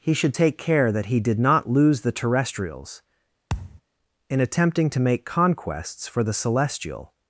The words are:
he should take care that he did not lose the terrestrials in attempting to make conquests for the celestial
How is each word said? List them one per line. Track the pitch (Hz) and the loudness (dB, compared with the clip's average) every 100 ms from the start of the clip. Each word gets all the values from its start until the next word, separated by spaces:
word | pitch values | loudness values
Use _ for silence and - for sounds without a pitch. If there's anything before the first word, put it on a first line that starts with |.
he | - | 0
should | 156 151 | 0 0
take | - 165 - | 2 0 0
care | - 156 120 | 0 2 2
that | 107 101 | 0 0
he | 123 | 0
did | 110 107 | 0 2
not | 127 156 107 | 2 2 2
lose | 131 151 135 | 4 4 4
the | 120 | -2
terrestrials | - 120 127 131 - 90 67 73 - _ _ _ _ _ - - - _ _ _ _ _ | -2 0 0 -2 -6 -8 -8 -14 -20 _ _ _ _ _ -10 -10 -20 _ _ _ _ _
in | 135 | -2
attempting | 127 - 170 165 156 | 0 2 2 2 0
to | 131 | 2
make | 127 123 | 0 0
conquests | - - 180 160 - 76 - - - | -2 0 2 2 -4 -8 -10 -14 -6
for | 120 | -2
the | 110 | -2
celestial | 104 120 120 143 - 80 62 71 _ | -2 0 0 -2 -4 -10 -10 -14 _